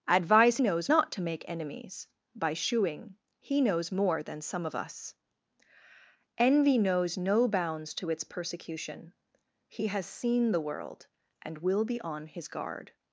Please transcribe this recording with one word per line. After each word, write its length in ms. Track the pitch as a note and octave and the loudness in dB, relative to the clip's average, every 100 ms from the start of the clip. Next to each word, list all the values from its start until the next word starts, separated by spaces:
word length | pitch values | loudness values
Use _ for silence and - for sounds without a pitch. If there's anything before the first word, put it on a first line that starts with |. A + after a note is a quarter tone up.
| - | 4
Advise 500 | F#3 E3 G#3+ A#3+ A#3+ | 2 6 8 8 6
knows 320 | A#3+ E3+ E3 | 2 2 2
not 240 | D#4 - | 2 2
to 100 | - | -4
make 220 | E3+ D#3+ - | -4 -4 -8
enemies, 600 | E3 D3+ - - - - _ _ | -8 -8 -10 -12 -16 -18 _ _
by 200 | A3 D#3+ | -4 -2
shewing 600 | D#3+ - A#3 F#3+ D3+ - F#3+ _ _ | -2 0 2 0 -2 -14 -20 _ _
he 160 | - C#4 | -2 2
knows 320 | B3 E3+ E3+ | 2 2 -2
more 320 | F#3+ G3 D#3 | 0 2 0
than 160 | D#3 D3+ | -4 -8
some 260 | - F3+ E3 | -6 -4 -4
of 80 | |
us. 420 | - D#3 - - - _ _ _ _ _ _ - - - _ _ - | -6 -8 -12 -16 -18 _ _ _ _ _ _ -20 -20 -20 _ _ 2
Envy 400 | B3 D4 C#4+ B3+ | 4 6 6 4
knows 400 | G3 F3+ F3 F#3 | 4 2 0 -2
no 280 | F#3 G#3+ A#3+ | 2 4 4
bounds 480 | F#3+ E3+ D#3 D#3 | 2 -2 -4 -8
to 160 | - E3+ | -6 -4
its 140 | D#3+ | -4
persecution. 880 | - - E3+ E3 - D#3+ - - E3 _ _ _ _ _ _ | -4 -8 -6 -8 -8 -8 -8 -12 -14 _ _ _ _ _ _
He 200 | - G#3 | -4 -2
has 180 | G3 F3+ | -2 -6
seen 460 | - A#3+ A#3+ A#3 | -4 0 2 2
the 100 | F3+ | 2
world, 460 | D3+ A2 E2+ - - _ _ _ | -2 -6 -8 -12 -18 _ _ _
and 160 | - D#3 | -10 -4
will 260 | F3 G3 | 0 0
be 160 | A3 A#3+ | 0 -4
on 280 | E3+ D3+ D#3 | -4 -8 -8
his 200 | F3 - | -12 -8
guard. 440 | D3+ F2 - - _ _ | -8 -6 -8 -12 _ _